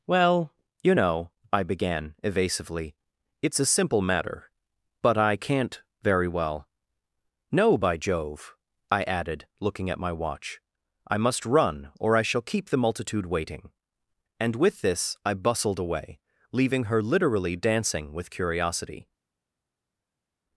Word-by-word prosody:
"Well, 175 -3 +4 0.3
you 185 +1 +6
know," 85 - +1 0.2
I 100 -1 +3
began 85 -4 -3
evasively, 90 -5 -2 0.5
"it's 150 -1 +1
a 140 - +2
simple 180 - +4
matter, 95 -2 -2 0.5
but 115 -2 +4
I 105 -1 +4
can't 130 0 -2 0.2
very 90 -4 +3
well 80 -5 -3 0.8
no, - - +5
by 85 -2 +1
Jove!" 75 -3 -4 0.4
I - - +3
added, - - -4
looking 95 - -3
at 90 - -4
my 90 -1 -3
watch, 80 -1 -7 0.5
"I 105 - 0
must 120 +3 +1
run, 90 - +2
or 110 +1 +3
I 115 - +5
shall 120 +2 +1
keep 205 -3 -4
the 145 - +2
multitude 115 -4 -1
waiting." 85 -3 -5 0.7
And 115 +1 -1
with - - +2
this - - 0
I 105 - +2
bustled 105 0 0
away, 85 -2 -5 0.3
leaving 130 +1 +2
her 110 +1 +1
literally 105 - +1
dancing 95 -7 0
with 85 +2 -8
curiosity. 85 -1 -3
100 Hz, 135 wpm, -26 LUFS, 85-115 Hz, 0.8 s, you